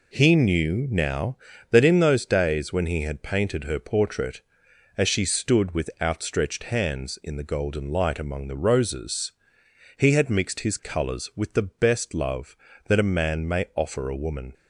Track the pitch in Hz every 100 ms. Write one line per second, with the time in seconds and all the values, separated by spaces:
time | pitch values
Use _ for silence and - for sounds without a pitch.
0 | _ - 147 165 113 85 78 98 139 98
1 | 71 69 98 - - - _ 117 143 175
2 | 160 127 - 98 85 78 73 92 85 85
3 | 76 76 - 98 101 80 76 76 - 107
4 | 104 - 64 - _ _ _ _ _ -
5 | 98 - 92 - - 120 95 82 78 -
6 | 82 80 - - 76 - - 120 87 67
7 | 67 - - 71 73 76 73 73 69 80
8 | 87 76 73 69 67 67 95 127 107 65
9 | 53 - - _ _ _ _ _ - -
10 | 139 147 135 98 90 - 110 - - 82
11 | 65 64 - - 107 - 98 _ 117 120
12 | - 82 67 65 - _ - - - 104
13 | 101 90 80 78 82 87 - - 78 -
14 | 67 67 78 71 65 65